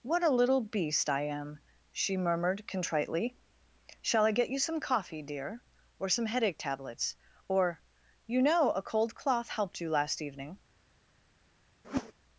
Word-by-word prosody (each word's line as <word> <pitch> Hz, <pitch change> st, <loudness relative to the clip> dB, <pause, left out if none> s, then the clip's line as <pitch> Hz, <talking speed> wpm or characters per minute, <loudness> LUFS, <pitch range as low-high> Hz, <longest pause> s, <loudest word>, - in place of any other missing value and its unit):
"What 340 Hz, +8 st, +1 dB
a 315 Hz, -4 st, +5 dB
little 255 Hz, +2 st, +5 dB
beast 175 Hz, -10 st, +1 dB
I 140 Hz, +1 st, 0 dB
am!" 145 Hz, 0 st, -6 dB, 0.3 s
she 195 Hz, -1 st, 0 dB
murmured 180 Hz, +3 st, 0 dB
contritely. 180 Hz, +6 st, -1 dB, 0.6 s
"Shall 220 Hz, -2 st, +4 dB
I 220 Hz, -, +5 dB
get 240 Hz, +3 st, +2 dB
you 270 Hz, -, -2 dB
some 320 Hz, +4 st, +1 dB
coffee, 205 Hz, -, -1 dB
dear? 145 Hz, -, -7 dB, 0.4 s
Or 195 Hz, -, -2 dB
some 230 Hz, +5 st, +3 dB
headache 220 Hz, -6 st, +1 dB
tablets, 135 Hz, -4 st, -3 dB, 0.3 s
or 185 Hz, -4 st, +1 dB, 0.4 s
You 250 Hz, +3 st, +1 dB
know 305 Hz, +1 st, +5 dB
a 190 Hz, -, -1 dB
cold 220 Hz, +3 st, 0 dB
cloth 245 Hz, -4 st, 0 dB
helped 205 Hz, -4 st, -3 dB
you 165 Hz, -2 st, -4 dB
last 150 Hz, -1 st, +1 dB
evening. 145 Hz, +3 st, -8 dB
195 Hz, 145 wpm, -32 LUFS, 155-240 Hz, 0.6 s, a